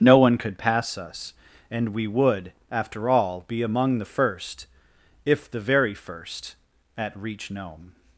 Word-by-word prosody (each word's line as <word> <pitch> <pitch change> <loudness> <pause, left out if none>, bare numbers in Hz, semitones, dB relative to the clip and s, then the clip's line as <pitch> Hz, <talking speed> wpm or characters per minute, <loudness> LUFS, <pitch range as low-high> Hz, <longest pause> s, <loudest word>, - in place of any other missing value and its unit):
No 130 +1 +12
one 125 -3 +7
could 105 -5 -6
pass 115 +2 0
us, - - -10 0.4
and 115 0 -2
we 110 +1 -3
would, 105 -6 +2 0.2
after 115 +4 -3
all, 90 -8 +3
be 115 0 -2
among 125 +2 +1
the 105 - -5
first, 85 - -2 0.6
if 145 0 +1
the 120 - -6
very 130 0 +3
first, 85 -4 -11 0.4
at 105 -2 -6
reach 105 -1 -8
Nome. 90 -3 -12
110 Hz, 155 wpm, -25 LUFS, 100-120 Hz, 0.6 s, No